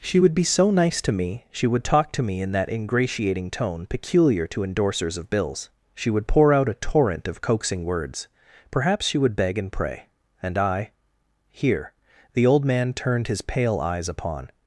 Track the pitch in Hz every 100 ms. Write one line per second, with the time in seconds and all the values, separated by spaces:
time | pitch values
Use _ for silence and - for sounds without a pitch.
0 | - 185 185 160 170 - 196 190 170 -
1 | - 98 90 104 _ - 123 120 - 151
2 | 147 - 113 92 95 98 92 113 107 120
3 | 127 - 101 92 90 - 113 82 85 123
4 | - 175 156 95 80 - 95 92 101 -
5 | 85 85 - 104 78 67 - _ _ -
6 | 120 107 107 156 151 143 131 98 - 156
7 | 117 80 - 82 - 110 - 92 85 90
8 | 71 - - _ _ - _ 135 147 208
9 | - 147 135 104 92 101 95 - 76 -
10 | - _ _ _ 92 92 98 92 104 _
11 | _ _ _ _ _ - 139 85 - _
12 | _ _ _ 123 123 143 139 123 123 127
13 | 127 120 113 104 - 135 120 98 82 87
14 | 85 82 87 73 65 _